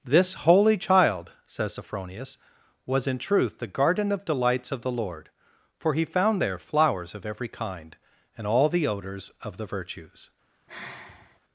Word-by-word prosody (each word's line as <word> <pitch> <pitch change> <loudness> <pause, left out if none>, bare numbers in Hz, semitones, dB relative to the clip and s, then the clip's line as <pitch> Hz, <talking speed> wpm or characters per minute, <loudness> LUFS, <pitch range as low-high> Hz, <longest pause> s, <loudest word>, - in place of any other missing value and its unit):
This 170 +8 +4
holy 200 +6 +6
child, 180 - +4
says - - -4
Sophronius, 105 +7 -7 0.5
was 130 0 0
in 130 -2 -1
truth 200 +8 +1
the 120 - -5
garden 180 - +1
of 200 -1 -3
delights 125 -6 0
of 135 -3 -4
the 130 +1 -3
Lord, 95 -10 -6 0.5
for 160 - 0
he 165 +3 +1
found 195 +3 +1
there - - -1
flowers 140 - +1
of 105 -1 -12
every 110 +3 -6
kind, 90 -8 -9 0.4
and 110 - -7
all 125 +8 +4
the 175 -3 +1
odors 100 -3 -6
of - - -9
the - - -6
virtues. - - -10
130 Hz, 155 wpm, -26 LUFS, 105-175 Hz, 0.5 s, holy